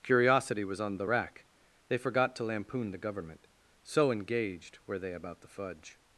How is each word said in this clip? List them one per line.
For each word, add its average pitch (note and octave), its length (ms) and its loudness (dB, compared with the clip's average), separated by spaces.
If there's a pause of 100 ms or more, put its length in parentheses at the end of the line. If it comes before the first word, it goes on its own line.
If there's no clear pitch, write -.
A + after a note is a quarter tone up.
Curiosity B2 600 4
was F#2+ 180 -6
on G2+ 160 -2
the F#2+ 100 -2
rack; G#2+ 400 -2 (440)
they B2 80 0
forgot B2+ 400 2
to A#2 80 -4
lampoon A2 460 -4
the F#2+ 80 -10
government, F#2+ 480 -8 (360)
so D3 280 4
engaged G#2 760 -4
were G2 120 -4
they F#2 140 -6
about F2 280 -10
the - 80 -20
fudge. F2+ 500 -12 (200)